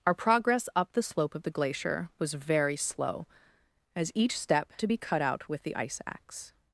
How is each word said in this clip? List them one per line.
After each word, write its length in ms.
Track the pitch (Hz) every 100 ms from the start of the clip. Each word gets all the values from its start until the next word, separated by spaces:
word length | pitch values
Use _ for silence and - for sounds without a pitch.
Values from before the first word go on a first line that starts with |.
Our 100 | -
progress 520 | 175 - 233 226 247 -
up 180 | 180 185
the 100 | -
slope 320 | - - 151
of 80 | 156
the 80 | 160
glacier 580 | 156 143 143 175 156 175 _
was 160 | 156
very 420 | 147 143 156 143
slow, 520 | 143 - - 135 - 170 - _ _ _ _ _
as 160 | 175 165
each 220 | 220 240 -
step 340 | - 151 - -
to 80 |
be 120 | 214 226
cut 240 | - 160
out 280 | 143 - -
with 140 | 147
the 120 | 156
ice 240 | - 127 - -
axe. 480 | - - - - _ _